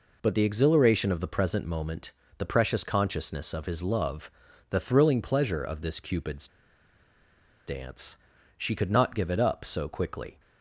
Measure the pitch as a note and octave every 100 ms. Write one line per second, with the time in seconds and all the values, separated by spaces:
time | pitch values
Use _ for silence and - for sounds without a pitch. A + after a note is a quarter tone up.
0 | _ _ A2+ G2 G#2 G2+ C#3+ D#3+ B2 G#2+
1 | G#2 F2 E2 - F#2 G#2+ - E2 D#2 E2
2 | - _ _ _ E2 A#2+ A2 G#2+ - G#2
3 | G2+ - - D2+ - D#2+ D#2+ E2 F2+ A2
4 | D2+ D2 - _ _ - _ F#2+ - B2+
5 | D#3 B2+ - C3+ C3 D#2+ - D2+ D#2+ -
6 | - E2+ D2+ C#2+ - _ _ _ _ _
7 | _ _ _ _ _ _ - C2+ C2 -
8 | - - _ _ _ _ - A2 F#2+ A2
9 | B2+ - E2+ F2+ A#2 - - - D2 -
10 | F2 - - - _ _